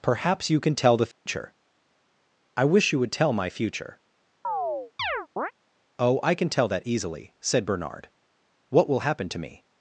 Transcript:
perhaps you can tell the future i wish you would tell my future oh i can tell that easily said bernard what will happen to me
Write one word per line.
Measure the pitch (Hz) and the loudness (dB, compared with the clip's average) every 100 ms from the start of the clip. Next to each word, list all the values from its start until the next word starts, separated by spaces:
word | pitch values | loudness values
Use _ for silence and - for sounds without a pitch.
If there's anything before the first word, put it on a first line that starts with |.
perhaps | - 120 170 185 - | 0 0 0 0 2
you | 151 | 2
can | 156 | 2
tell | 143 123 117 | 4 4 6
the | |
future | 113 - - - - _ _ _ _ _ _ _ _ _ _ - | 2 -2 -8 -8 -8 _ _ _ _ _ _ _ _ _ _ 0
i | |
wish | 139 196 - | 4 4 4
you | 139 | 0
would | 120 | 0
tell | - 156 | 2 2
my | 110 90 | 2 -2
future | - 107 - - - _ _ _ _ 960 807 679 571 494 - 855 508 349 196 339 _ _ _ _ - | -2 -4 -4 -12 -16 _ _ _ _ -6 -4 -4 -6 -10 -8 -6 -6 -6 -8 -8 _ _ _ _ -2
oh | 123 131 | 0 2
i | 156 | 0
can | 175 175 | 0 0
tell | - 110 | 0 0
that | 92 120 | -2 -2
easily | 117 90 78 - _ | -4 -4 -8 -14 _
said | - 135 | -2 -2
bernard | 104 92 76 - - _ _ _ _ _ _ | 0 -4 -6 -10 -18 _ _ _ _ _ _
what | 139 147 | 2 2
will | 127 | 0
happen | 127 147 90 | -2 -4 -6
to | 90 | -6
me | 71 - _ _ | -10 -14 _ _